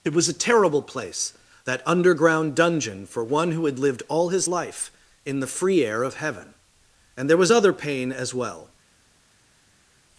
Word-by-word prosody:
It 165 - -2
was 170 -1 +5
a 170 +4 -2
terrible 190 - +4
place - - -6 0.3
that 130 0 -3
underground 165 -3 +3
dungeon 145 - +1
for 115 - -6
one 150 +8 0
who 165 0 -3
had 140 -3 -2
lived 135 -4 -1
all 170 +3 0
his 180 -2 +1
life 170 -2 -4 0.3
in 140 -1 -5
the 130 - -4
free 185 +8 +1
air 110 +3 -2
of 130 - -4
heaven. 155 -1 -7 0.6
And 135 +4 -3
there 165 - +8
was 185 +5 +6
other 220 -6 +6
pain 135 -5 -5
as 130 -1 -6
well. 125 -1 -7
155 Hz, 170 wpm, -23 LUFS, 130-175 Hz, 0.6 s, there